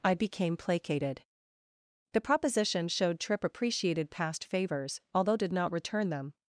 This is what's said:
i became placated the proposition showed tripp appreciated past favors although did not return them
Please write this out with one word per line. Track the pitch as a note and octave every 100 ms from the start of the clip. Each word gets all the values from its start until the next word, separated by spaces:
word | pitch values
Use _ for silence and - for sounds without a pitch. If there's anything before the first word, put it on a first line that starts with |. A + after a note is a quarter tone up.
i | F#3+
became | F3+ - - F3 E3+
placated | - F3 - D3 C#3 C3 _ _ _ _ _ _ _ _ _
the | A3
proposition | - D#4 D4+ A3+ G#3 F3+ E3+
showed | - F3+ E3+
tripp | - G#3
appreciated | E3+ - A#3+ - F#3 E3 D3+
past | - D#3+ D#3
favors | - F#3 F#3 C#3+ C3+ - _
although | F#3 F#3+ G#3+
did | F#3
not | F#3 F3
return | E3+ - G#3+ G3+
them | C#3+ C#3 - _